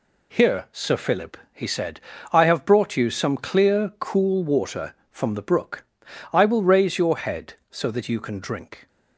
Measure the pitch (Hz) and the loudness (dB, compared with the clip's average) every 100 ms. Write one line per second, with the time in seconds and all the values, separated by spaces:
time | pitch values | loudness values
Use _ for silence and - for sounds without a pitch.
0 | _ _ _ - 233 95 - - - 127 | _ _ _ 2 2 2 -8 -12 -2 -2
1 | - 98 85 - _ - 110 - 90 80 | 0 -4 -6 -16 _ -10 -8 -6 -6 -10
2 | - - - 165 165 170 - 208 196 - | -20 -20 0 4 4 2 4 4 4 0
3 | 120 - 147 135 - 190 196 202 208 _ | 0 0 -2 -2 -2 2 2 2 -4 _
4 | - 196 190 190 160 143 - - 78 _ | -2 0 2 0 0 0 -2 -6 -10 _
5 | _ - 120 104 - 175 - - _ _ | _ -4 -4 -4 0 -2 -2 -16 _ _
6 | - - - 170 208 233 185 190 196 - | -20 -20 -2 2 4 2 4 4 4 0
7 | 170 156 - 82 - - _ - 123 117 | 0 0 -4 -8 -10 -20 _ -6 -4 -4
8 | - 113 - 101 - 104 - - - _ | -4 -6 -4 -10 -8 -10 -10 -20 -20 _
9 | _ | _